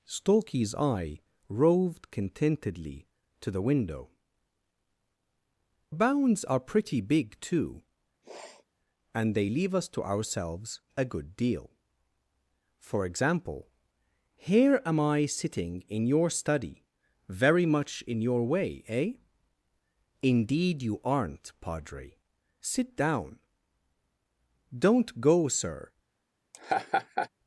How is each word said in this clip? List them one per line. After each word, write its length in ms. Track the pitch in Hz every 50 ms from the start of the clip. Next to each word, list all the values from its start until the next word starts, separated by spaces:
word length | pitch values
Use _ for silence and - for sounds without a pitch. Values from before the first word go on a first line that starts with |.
| _
Stalky's 680 | - - - _ - 202 220 - - - 131 110 104 -
eye 440 | - 147 143 120 95 85 76 76 - _ _ _ _ _
roved 640 | _ 101 110 147 165 175 180 185 180 165 - - _
contentedly 960 | - 123 101 95 _ - 151 151 160 - - 107 87 85 80 73 69 71 - _ _ _ _ _ _ _
to 120 | - 113
the 100 | 95 95
window. 480 | 95 123 147 139 110 85 76 65 - - _ _ _ _ _ _ _ _ _ _ _ _ _ _ _ _ _ _ _ _ _ _ _ _ _ _ _ _ _ _ _ _ _ _ _ _
"Bounds 540 | 151 160 220 254 277 285 277 254 214 - -
are 140 | - 131 127
pretty 420 | - - - 214 214 - 151 120
big, 380 | 98 107 147 160 123 104 - _
too, 420 | - - 180 160 101 67 - - _ _ _ _ _ _ _ _ _ - - - - - - - _ _ _ _ _ _ _ _ _ _ -
and 200 | 117 110 110 101
they 160 | 107 101
leave 280 | 101 113 151 190 190 190
us 120 | 185 170 -
to 140 | - - -
ourselves 800 | 95 101 104 110 - - 113 90 82 82 92 113 - - - _ _ _
a 80 | - 131
good 320 | 120 - 82 73 76 90
deal." 340 | - 120 123 107 76 - - _ _ _ _ _ _ _ _ _ _ _ _ _ _ _ _ _ _ _ _ _ _
"For 260 | - - - 104 95
example, 640 | 90 87 - 127 147 175 170 - - 76 - - _ _ _ _ _ _ _ _ _ _ _ _ _ _
here 460 | _ - 156 190 226 262 277 277 - -
am 140 | 165 160 151
I 260 | 147 151 147 147 151
sitting 580 | 147 - - - 160 - 107 87 85 87 90 -
in 240 | _ 104 107 113
your 220 | 120 139 156 170 165
study, 560 | - - - - 147 147 113 73 - _ _ _ _ _ _ _ _ _ _ -
very 360 | 95 92 127 143 165 180 180
much 380 | 160 151 147 139 - - - -
in 180 | - 120 110
your 240 | 110 123 123 120 120
way, 380 | 117 156 196 180 101 73 67 -
eh?" 300 | - 110 123 156 220 269 - _ _ _ _ _ _ _ _ _ _ _ _ _ _ _ _ _ _ _ _
"Indeed 640 | - 131 123 120 110 107 139 160 180 185 175 139 131
you 180 | 113 104 - -
aren't, 500 | 123 139 143 110 80 71 - - - _ _
Padre. 560 | - 90 82 78 76 - - 67 67 69 _ _ _ _ _ _ _ _ _ _
Sit 360 | - - - - 247 254 _
down. 420 | - 139 147 151 117 78 - - _ _ _ _ _ _ _ _ _ _ _ _ _ _ _ _ _ _ _ _ _ _ _ _ _ _ _ -
Don't 440 | 120 143 196 233 254 226 - - 117
go, 280 | 113 143 165 175 160 127
sir. 460 | - - - 87 73 67 - - _ _ _ _ _ _ _ _ _ _ _ _ - - - - - - - - - - - _ _ - - - _ _ _